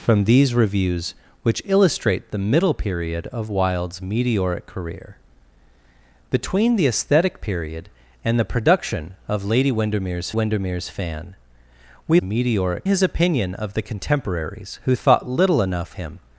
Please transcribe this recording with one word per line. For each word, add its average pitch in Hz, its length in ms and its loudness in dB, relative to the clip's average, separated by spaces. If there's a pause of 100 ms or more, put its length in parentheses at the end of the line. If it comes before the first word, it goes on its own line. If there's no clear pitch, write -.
From 104 220 2
these 123 320 4
reviews 95 580 0 (300)
which 113 200 0
illustrate 190 680 2
the 104 80 -4
middle 143 340 2
period 85 540 -4
of 110 240 -6
Wilde's 90 500 -2
meteoric 98 640 -2
career, 90 520 -10 (1120)
between 214 440 0
the 185 120 2
aesthetic 160 520 0
period 82 480 -6 (380)
and 117 140 2
the 113 60 2
production 110 680 0 (180)
of 104 160 -2
Lady 127 260 2
Windermere's 101 600 -2
Windermere's 101 580 -2
Fan, 85 480 -8 (720)
we 170 120 6
meteoric 101 640 0
his 190 180 0
opinion 160 540 0
of 104 180 -8
the 113 80 -2
contemporaries 98 1000 -4
who 131 120 2
thought - 320 2
little 139 360 2
enough 90 320 -2
him. 82 280 -10 (200)